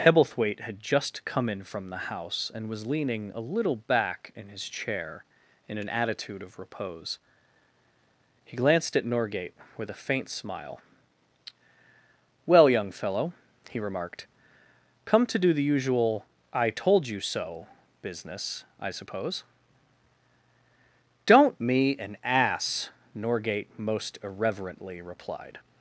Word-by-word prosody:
Hebblethwaite 160 -10 +6
had 110 -3 -9
just 140 +5 0
come 130 -3 -1
in 100 -3 -4
from 95 +1 -9
the 95 - -6
House - - -4
and 110 -1 -8
was 110 0 -7
leaning 120 -9 -2
a 115 - -7
little 185 - -1
back 120 +4 0
in 110 -3 -14
his 100 -1 -8
chair, - - -6 0.4
in 105 - -7
an 100 0 -6
attitude 110 -4 -3
of 90 - -17
repose. 95 -3 -8 1.3
He - - -16
glanced 150 +6 +4
at - - +2
Norgate 115 -6 -2 0.2
with - - -8
a - - -12
faint - - -1
smile. - - -8 1.6
"Well, 165 -4 +10
young 110 -6 +2
fellow," 155 - -3 0.4
he 120 - -5
remarked, 95 -5 -6 0.8
"come 220 +3 +6
to 235 - -1
do 180 -3 +5
the 145 - +1
usual 125 -7 +1 0.3
'I 115 -2 +2
told 185 - +4
you 105 -3 -5
so' 95 - -5 0.3
business, - - -7
I - - -5
suppose?" - - -6 1.8
"Don't 265 +5 +9
me 130 +3 +3
an 100 +1 -10
ass!" 130 +1 +2 0.2
Norgate 110 -1 -2
most 110 0 -3
irreverently 95 -3 -4
replied. 90 0 -11
115 Hz, 130 wpm, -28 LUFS, 100-135 Hz, 1.8 s, Well